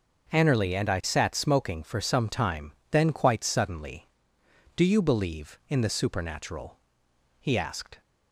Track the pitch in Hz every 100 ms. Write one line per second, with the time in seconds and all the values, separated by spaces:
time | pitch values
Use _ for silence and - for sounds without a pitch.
0 | _ _ _ 160 160 120 95 92 104 95
1 | - 147 107 - - 139 - 80 - 107
2 | - 135 113 - 107 78 73 _ _ 151
3 | 160 - 135 113 - - 101 80 73 65
4 | _ _ _ _ _ _ _ - 180 214
5 | 156 113 92 80 78 - _ 139 107 -
6 | 127 98 82 76 - 78 - _ _ _
7 | _ _ _ _ - 113 82 - - -
8 | _ _ _